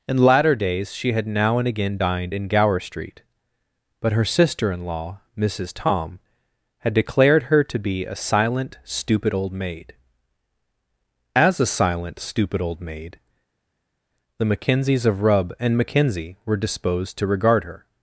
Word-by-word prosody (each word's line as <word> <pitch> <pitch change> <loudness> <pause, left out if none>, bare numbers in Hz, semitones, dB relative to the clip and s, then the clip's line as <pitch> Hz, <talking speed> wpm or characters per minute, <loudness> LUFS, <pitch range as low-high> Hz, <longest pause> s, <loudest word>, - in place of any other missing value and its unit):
In 130 - -1
latter 130 +4 +6
days 100 -3 -3
she 125 -1 -2
had 110 -1 -2
now 110 +2 +1
and 125 0 0
again 100 -4 -3
dined 90 -1 -2
in 100 0 -5
Gower 105 -2 +3
Street, - - -11 0.8
but 115 -1 -1
her 115 +1 +2
sister 125 - +2
in 90 -1 -7
law, 85 +3 -8
Missus 100 -4 -3
Tom, 85 +3 -2 0.6
had 115 - -2
declared 135 +7 +5
her 150 +3 +4
to 125 -4 -5
be 95 -3 -4
a 95 - -9
silent, 115 +6 0
stupid 110 -2 -1
old 95 0 -3
maid. 90 -3 -8 1.4
As 185 0 +5
a 130 - +3
silent, 85 -4 -1
stupid 100 -3 -3
old 85 -1 -5
maid, 80 0 -12 1.2
the 115 - 0
Mackenzies 130 +4 +1
of 105 -3 +2
Rubb 100 -4 +3
and 120 -1 +1
Mackenzie 110 - 0
were 110 -2 0
disposed 95 -3 -3
to 100 - -1
regard 100 +1 +3
her. 85 -1 -16
105 Hz, 155 wpm, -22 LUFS, 90-120 Hz, 1.4 s, latter